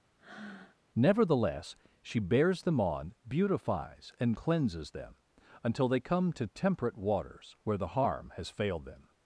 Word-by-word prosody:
Nevertheless 145 - +4 0.3
she - - -2
bears 155 - +3
them 165 -7 +2
on, 75 - -1
beautifies 185 +3 -1
and 120 -3 +2
cleanses 115 - -1
them, - - -13 0.5
until 125 +2 +1
they 130 0 +2
come 175 -1 +1
to 135 -5 -4
temperate 145 - -1
waters, 95 - -3
where 105 -1 0
the - - -4
harm - - -1
has - - -8
failed 95 -8 -3
them. 70 - -19
125 Hz, 135 wpm, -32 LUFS, 105-165 Hz, 0.5 s, Nevertheless